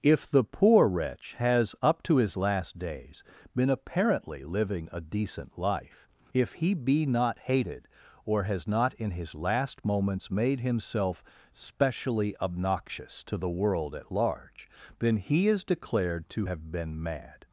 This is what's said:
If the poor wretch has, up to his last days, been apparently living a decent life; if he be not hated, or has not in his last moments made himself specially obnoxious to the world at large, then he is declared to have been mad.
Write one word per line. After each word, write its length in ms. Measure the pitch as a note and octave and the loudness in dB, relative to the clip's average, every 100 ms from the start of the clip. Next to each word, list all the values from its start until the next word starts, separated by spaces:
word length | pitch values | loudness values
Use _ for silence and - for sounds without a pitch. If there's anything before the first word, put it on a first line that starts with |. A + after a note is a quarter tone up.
If 260 | C#3+ D#3 - | 4 4 4
the 140 | C#3 | 2
poor 440 | A#2+ - G#3 A3 A#2+ | 2 4 6 8 6
wretch 480 | F2+ D2 - - - | 2 -2 -6 -16 -4
has, 380 | A#2+ B2 A2 - | 2 2 0 2
up 200 | C3+ E3 | 0 0
to 120 | - | 2
his 200 | D3 G#2+ | 4 4
last 440 | G2 G2 G2 E2+ F2 | 0 0 0 -4 -8
days, 440 | F2 C#2+ D2+ D2 - - - | -8 -8 -12 -20 -20 -20 -8
been 140 | B2 C3 | 0 2
apparently 720 | C3+ - F3 A3+ D#3 - C#2+ | 0 -2 0 2 0 -4 -10
living 460 | D2 G2 G2+ F#2 D#2+ | -4 -2 0 -2 -4
a 80 | E2+ | -8
decent 600 | D#2+ G#2 G#2 - C#2 - | -4 -2 -2 -6 -10 -4
life; 480 | F#2 E2+ B1+ - _ _ _ | -2 -2 -6 -20 _ _ _
if 200 | B2+ A#2+ | 0 0
he 200 | - E3+ | 0 -2
be 320 | F#3 B2 D3 | 0 2 2
not 320 | D3 A#2+ A#2+ - | 2 2 0 -2
hated, 480 | - C3 G2+ C#2+ - - - - | -2 0 0 -6 -14 -20 -20 -12
or 180 | - G#2+ | -2 0
has 240 | G2 F#2+ G#2 | 2 -2 0
not 260 | G#2+ B2+ | 0 0
in 160 | - G#2+ | 0 -4
his 240 | F2 E2 | -4 -6
last 500 | D2+ F2 A#2 C3+ - | -4 -2 0 -2 -4
moments 460 | G#2 G2+ G2 F#2+ - | -2 0 0 -2 -4
made 300 | F#2+ B2 C3+ | -2 0 0
himself 640 | B2 A#2 - A2 F#2+ F2 - - _ | -2 -2 -2 0 0 -2 -12 -20 _
specially 840 | - - _ C3+ - C3 A2+ G#2 - | -20 -20 _ 0 0 -2 0 0 -2
obnoxious 880 | F#2+ F2 F#2 F#2 - - - - | -4 0 0 0 -4 -14 -12 -16
to 120 | - F#2+ | -6 -2
the 120 | F2+ | -2
world 440 | F2 G#2 F2+ D2+ | 0 0 0 -2
at 180 | D2 - | -8 -4
large, 560 | F#2 A2+ - - - - - - - | 0 0 -2 -10 -20 -20 -20 -20 -2
then 180 | A#2 A2 | 2 2
he 300 | - D3+ G3+ | 2 2 4
is 160 | G#3 | 0
declared 640 | - F3 - A2 F2+ E2+ D#2+ | -2 -4 0 0 0 -2 -4
to 180 | - | -4
have 260 | G2 E2+ D#2+ | -4 -4 -6
been 300 | E2+ E2 D#2 | -6 -4 -4
mad. 420 | E2 D2+ - - - | -6 -6 -10 -20 -20